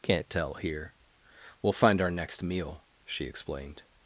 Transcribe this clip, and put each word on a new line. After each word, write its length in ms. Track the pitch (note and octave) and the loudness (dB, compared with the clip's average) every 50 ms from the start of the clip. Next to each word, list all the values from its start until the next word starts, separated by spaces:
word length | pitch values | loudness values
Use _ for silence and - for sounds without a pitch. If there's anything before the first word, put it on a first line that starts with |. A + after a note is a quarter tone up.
"Can't 280 | - - G2 D#2+ D2 _ | 4 4 2 2 2 _
tell 260 | - F2 D#2+ C#2+ C#2+ | -2 -2 -2 -2 -4
here 380 | - - E2+ D#2 D2+ D2+ - _ _ _ _ _ _ _ - - - - - - _ | -4 -4 -4 -4 -4 -8 -12 _ _ _ _ _ _ _ -20 -20 -20 -20 -20 -12 _
we'll 120 | - G#2 F#2+ | 0 0 4
find 280 | - - A2+ G2+ F2+ | 6 6 6 8 6
our 100 | F#2+ F2+ | 4 2
next 300 | F2 F2 E2 - - - | 0 -2 -4 -6 -6 -4
meal," 420 | F#2 F2 F2+ F#2 E2 D2 D#2 D#2 _ _ _ _ _ | -4 -2 -2 -2 -4 -4 -8 -14 _ _ _ _ _
she 200 | - - - C#2 | -10 -6 -6 -6
explained. 580 | B1 - - - - D2 C2+ C#2 C#2+ D2 - - _ _ _ _ | -6 -6 -8 -6 -6 -6 -6 -8 -10 -14 -16 -20 _ _ _ _